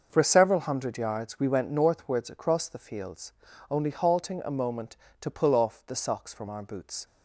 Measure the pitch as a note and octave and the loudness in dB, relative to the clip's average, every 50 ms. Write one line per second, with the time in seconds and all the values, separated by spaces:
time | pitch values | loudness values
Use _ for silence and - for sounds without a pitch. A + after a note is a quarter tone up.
0 | _ _ - D#3+ D3 - - F#3 F#3+ F#3+ G3 E3+ - - C#3+ C3+ C3 B2 A2 - | _ _ 2 2 2 6 8 8 8 8 4 0 0 -2 -4 -4 -4 -6 -6 -4
1 | A2+ A2 G#2+ A2 A#2 - - _ C#3 C3+ C3+ C3 A#2+ - C#3+ D3 D3+ E3 E3 - | -4 -2 -2 -4 -6 -8 -4 _ 0 2 2 2 0 0 0 2 4 2 2 0
2 | - - B2+ A#2+ A2+ - A#2+ - - E3 D#3+ E3 - - - - - - A#2 G#2 | -4 -4 -4 -4 -4 -6 -16 -4 0 0 0 0 -2 -8 -12 -16 -14 -12 -10 -10
3 | F#2+ F#2 F#2 - - - _ _ _ - - - - _ C#3+ D3+ D3+ D3 C#3 - | -10 -10 -12 -14 -18 -20 _ _ _ -20 -20 -20 -10 _ -4 -2 -2 -2 -2 0
4 | F3+ E3+ F3 F3 F3 - F#3+ F3+ - - C#3+ C3+ B2+ B2 A#2+ A#2 A2+ A2+ - _ | 2 2 2 2 -2 -6 -10 -8 -6 -6 -4 -2 -2 -4 -4 -6 -10 -12 -16 _
5 | - - _ _ - D3+ - - E3 D3 C3+ A#2 A#2 A2 - - _ - B2+ - | -20 -20 _ _ -10 -10 -4 0 2 4 4 4 4 2 -2 -14 _ -10 -8 -6
6 | - - A2+ G2 _ - - - A2 G2+ G#2 G#2 G2+ - A2 F#2 - _ - - | -4 -4 -4 -4 _ -18 -14 -12 -12 -10 -10 -12 -10 -10 -12 -12 -12 _ -14 -14
7 | - _ _ _ | -14 _ _ _